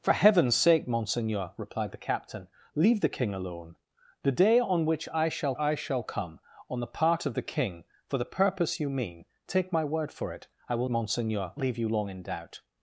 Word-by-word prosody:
"For - - +4
Heaven's 175 - +6
sake, 165 -4 +5
monseigneur," 110 -4 -1
replied - - -4
the - - -11
captain, - - -4 0.3
"leave 210 +8 +4
the - - +5
king 110 -6 -2
alone! 85 -3 -7 0.5
The 140 - +3
day 210 - +6
on 185 -9 +1
which 160 -1 0
I 160 0 +2
shall 145 -3 -1
I 150 0 +2
shall 135 -3 -2
come 85 -7 -6 0.3
on 125 -1 -3
the 120 - -3
part 165 -1 +1
of 125 - -1
the - - -1
king, 100 - -3 0.2
for 135 - -1
the 120 - -1
purpose 190 -3 +1
you 145 - 0
mean, 105 -12 -5 0.2
take 185 0 0
my 160 -2 +1
word 155 0 -2
for - - -5
it, - - -13 0.2
I 120 - -1
will 125 +2 0
monseigneur 110 -4 -1
leave 130 -3 -1
you 115 -2 -1
long 105 -2 0
in 95 -1 -9
doubt. - - -8
130 Hz, 205 wpm, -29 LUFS, 110-160 Hz, 0.5 s, Heaven's